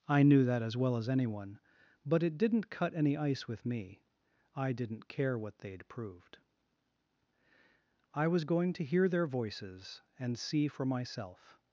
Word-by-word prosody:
I 145 -1 +6
knew 140 -1 +9
that 125 -1 +1
as 115 +1 -4
well 125 -1 +1
as 110 - -4
anyone, 110 -6 -2 0.5
but 165 +3 +3
it 165 -3 0
didn't 230 -1 +2
cut 175 -1 -2
any 150 -3 +2
ice 145 -3 -2
with 110 -5 -9
me, 105 -5 -6 0.5
I 135 -1 -2
didn't 115 -4 -8
care 135 -4 -2
what 105 -1 -10
they'd 95 -3 -13
proved. 95 -8 -13 1.7
I 150 +2 +1
was 170 -1 +2
going 175 +3 +1
to 170 - -5
hear 180 +6 +3
their 175 -2 +1
voices 105 -7 -7 0.2
and 120 -2 -5
see 150 -2 0
for 135 -1 -6
myself. 125 -8 -6
130 Hz, 165 wpm, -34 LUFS, 110-150 Hz, 1.7 s, knew